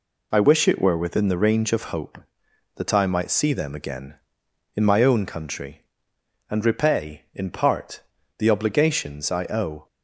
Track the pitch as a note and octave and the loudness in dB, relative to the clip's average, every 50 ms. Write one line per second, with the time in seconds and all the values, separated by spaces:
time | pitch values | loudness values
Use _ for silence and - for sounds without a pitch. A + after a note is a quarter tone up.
0 | _ _ _ _ _ _ G#2+ G#2+ G#2 C3+ D#3+ - - G3 - - - F#2+ E2+ E2 | _ _ _ _ _ _ 2 4 6 6 4 6 4 0 2 2 2 2 2 2
1 | E2+ F2 - G#2+ G#2 G2 F#2 F2 G2+ G#2+ A2 A2 A2 - A#2 A2 - - - E2 | -2 -2 0 0 0 2 2 2 2 2 2 2 0 0 -2 -2 -2 -6 -6 -6
2 | C#2+ - _ - - _ _ _ _ _ _ _ _ _ _ - F2+ - - G2+ | -6 -8 _ -20 -20 _ _ _ _ _ _ _ _ _ _ -8 -4 0 2 2
3 | G2 F#2+ F#2 F2 F2 E2+ - - - D3+ C3+ F#2+ D#2 C#2+ C#2+ D2+ - D#2 C2 B1+ | 2 2 0 -2 -2 -2 -2 -2 0 0 -2 -2 -4 -6 -8 -8 -8 -8 -8 -8
4 | C2+ C#2 - _ _ _ _ _ _ _ _ _ _ _ _ G#2+ G#2+ G#2 G2+ G#2+ | -10 -14 -18 _ _ _ _ _ _ _ _ _ _ _ _ 0 2 4 4 4
5 | B2 C3+ B2+ A2 G2 - - E2 D#2 D2+ - - C#2+ C#2+ D2+ _ _ _ _ _ | 4 4 4 2 0 -4 -6 -10 -8 -8 -8 -10 -10 -12 -12 _ _ _ _ _
6 | _ _ _ _ _ _ _ _ _ _ A2 G#2+ G2+ A#2 A2 - - D#3 D3 G#2 | _ _ _ _ _ _ _ _ _ _ -4 0 2 0 0 2 2 2 2 0
7 | D2+ D#2 D2+ - _ _ _ - F#2+ F#2 - - - C#3 G#2 D#2 - - - - | -4 -6 -12 -14 _ _ _ -8 -8 -6 -4 0 0 0 0 0 -6 -12 -18 -20
8 | _ _ _ _ _ _ _ _ G#2+ A2 G#2+ G2+ G#2+ A2 G#2+ C#3+ D#3 D#3+ C#3+ - | _ _ _ _ _ _ _ _ 2 2 2 2 0 0 2 2 2 2 0 -4
9 | - - C#2+ D2 D2+ - F2+ F2+ F2+ - G2 A2 G2+ D#2+ D#2 D#2 - _ _ _ | -6 -8 -10 -8 -6 -4 -4 -4 -4 -4 -4 -4 -4 -4 -6 -10 -14 _ _ _